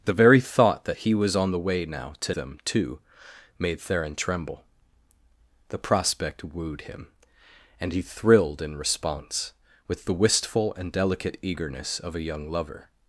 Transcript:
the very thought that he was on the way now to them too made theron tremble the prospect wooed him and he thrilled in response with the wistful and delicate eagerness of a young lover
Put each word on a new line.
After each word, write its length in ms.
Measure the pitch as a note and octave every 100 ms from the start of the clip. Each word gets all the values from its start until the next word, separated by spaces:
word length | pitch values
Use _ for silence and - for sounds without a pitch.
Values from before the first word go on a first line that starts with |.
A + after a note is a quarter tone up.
the 80 | -
very 280 | F#2 A#2 C3
thought 440 | B2+ - A2+ -
that 140 | - -
he 140 | A2
was 220 | A2 G2+
on 160 | F#2+ F#2+
the 80 | F2+
way 260 | F#2 F#2
now 280 | E2 C#2+ B1+ D#2
to 120 | -
them 300 | E2+ C2+ C2+
too 340 | - A2+ C#2+ - _ - - - - _
made 220 | F2 E2
theron 360 | - F#2 D#2 D2
tremble 480 | - F2+ D2 - _ _ _ _ _ _ _ _ _ _ _
the 100 | F#2+
prospect 680 | - G2+ - - E2 -
wooed 380 | E2 E2 D#2+ D2
him 240 | - - - _ _ _ - - _ _
and 120 | F2
he 100 | F2+
thrilled 600 | - - A2 A2+ D#2+ D2+
in 140 | D2+ D2+
response 760 | D2+ - D#2+ D2 - - - _ _ _ -
with 200 | F2+ -
the 80 |
wistful 600 | F2 A2 - - A2+ G#2+
and 180 | - F2
delicate 460 | F#2+ F#2+ F#2 - -
eagerness 580 | F#2+ E2+ D#2 C2 - -
of 160 | F2 E2
a 60 |
young 280 | D#2+ D2+ D2+
lover 400 | E2+ D2+ - - _